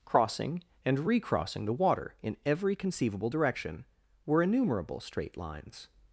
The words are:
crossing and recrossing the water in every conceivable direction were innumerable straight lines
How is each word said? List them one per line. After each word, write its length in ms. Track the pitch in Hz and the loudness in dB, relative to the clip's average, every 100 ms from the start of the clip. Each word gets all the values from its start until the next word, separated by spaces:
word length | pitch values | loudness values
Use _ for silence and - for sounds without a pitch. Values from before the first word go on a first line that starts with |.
crossing 600 | - 135 110 - - 175 - _ | 4 4 4 0 -4 -4 -10 _
and 220 | - 135 | 0 2
recrossing 600 | 175 233 - 82 78 101 | 2 0 2 0 0 -4
the 80 | 104 | -2
water 420 | 127 185 131 - - | 2 2 2 -2 -8
in 140 | 110 - | -8 -4
every 320 | 143 156 196 | -2 0 0
conceivable 540 | 202 190 - 120 98 110 | 0 -4 0 -2 0 -4
direction 580 | 156 143 - 85 80 - _ _ _ | 0 0 0 -8 -10 -14 _ _ _
were 180 | - 156 | 0 2
innumerable 580 | 175 247 226 107 71 64 | 4 2 2 0 -2 -8
straight 360 | - - - - | -6 -6 -6 -6
lines 520 | 82 76 104 - - - - | -8 -8 -12 -18 -20 -20 -20